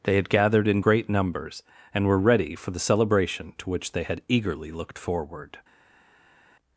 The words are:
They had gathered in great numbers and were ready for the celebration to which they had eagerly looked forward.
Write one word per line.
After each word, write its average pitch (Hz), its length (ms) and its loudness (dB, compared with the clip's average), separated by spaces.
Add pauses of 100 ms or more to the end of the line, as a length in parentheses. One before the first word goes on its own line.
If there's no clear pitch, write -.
They 98 120 2
had 98 140 2
gathered 107 380 4
in 101 140 2
great 107 320 2
numbers 87 540 -2 (300)
and 101 140 0
were 98 120 4
ready 95 360 2
for - 160 -10
the 87 80 -10
celebration 104 800 0
to - 100 -10
which 90 240 -6
they 87 100 -4
had 82 260 -6
eagerly 85 420 -2
looked 80 280 -12
forward. 78 600 -8 (1160)